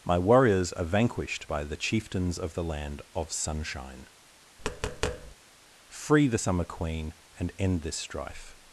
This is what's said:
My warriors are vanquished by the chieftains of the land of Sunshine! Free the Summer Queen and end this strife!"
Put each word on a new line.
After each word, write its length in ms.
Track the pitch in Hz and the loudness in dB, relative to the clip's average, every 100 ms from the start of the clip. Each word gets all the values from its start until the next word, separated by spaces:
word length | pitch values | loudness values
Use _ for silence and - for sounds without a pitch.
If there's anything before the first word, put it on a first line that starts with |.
My 140 | - 87 | 2 2
warriors 560 | 92 127 131 95 90 | 8 8 8 4 2
are 120 | - | -2
vanquished 600 | 85 101 117 - 73 - | 0 2 2 0 -6 -8
by 200 | - 76 | -4 -4
the 100 | 73 | -4
chieftains 640 | 78 - 110 - 98 90 85 | -4 0 -2 0 -2 -2 -2
of 140 | 90 | -6
the 100 | 90 | -4
land 380 | 82 76 73 71 - | -4 -4 -6 -8 -8
of 200 | - 76 | -6 -6
Sunshine! 760 | - - 78 73 71 65 64 - - - - - - - - 151 - - - - - - - - - - | -4 -4 -4 -4 -8 -12 -14 -18 -20 -20 -20 -20 -10 -10 -6 -8 -4 -4 -4 -14 -20 -20 -20 -20 -20 -20
Free 400 | - - 151 143 | -14 4 6 6
the 100 | |
Summer 300 | 110 - 90 | 4 2 0
Queen 480 | 82 - 85 80 78 - - - | 0 -4 -4 -4 -6 -10 -20 -6
and 140 | 87 - | -6 0
end 260 | 95 90 | 0 0
this 120 | 78 | -2
strife!" 640 | - - 76 67 - - - - | -8 -8 -8 -8 -12 -16 -20 -20